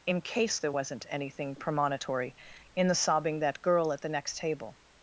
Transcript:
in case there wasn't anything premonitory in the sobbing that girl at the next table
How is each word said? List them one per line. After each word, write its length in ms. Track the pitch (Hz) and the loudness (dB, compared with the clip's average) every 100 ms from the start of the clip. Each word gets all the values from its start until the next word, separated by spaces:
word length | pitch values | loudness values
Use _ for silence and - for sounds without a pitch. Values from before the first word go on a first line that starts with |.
in 160 | - 180 | -2 -2
case 380 | - - 220 - | -2 0 0 0
there 120 | 151 | 0
wasn't 380 | 143 135 123 - | -2 -4 -8 -6
anything 460 | 143 139 - 139 | -6 -6 -6 -8
premonitory 800 | 135 - 151 143 139 - 131 123 - - - - | -4 -2 2 2 0 -2 -2 -4 -8 -20 -20 -6
in 120 | - 185 | 2 4
the 80 | |
sobbing 460 | 175 - 156 156 156 | 4 4 2 2 0
that 200 | 147 - | 0 2
girl 320 | 180 175 160 | 4 4 4
at 80 | 143 | 0
the 80 | 160 | -2
next 280 | 151 - - | -4 -4 -4
table 400 | 165 147 110 - _ _ | -2 -4 -6 -16 _ _